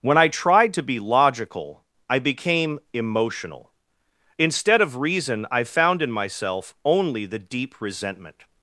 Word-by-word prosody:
When 145 +5 +4
I 165 -1 +8
tried 205 +7 +4
to 170 -2 -3
be 125 -3 -3
logical, 115 - 0 0.3
I 125 - +3
became 150 +3 0
emotional. 115 -2 -4 0.7
Instead 165 +8 +4
of 150 -11 +2
reason 140 -6 -2
I 120 -1 +1
found 165 +7 +2
in 150 - 0
myself 95 -3 -5
only 155 - +1
the 110 +3 -8
deep 125 +8 -8
resentment. 95 -4 -8
125 Hz, 140 wpm, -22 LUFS, 110-160 Hz, 0.7 s, I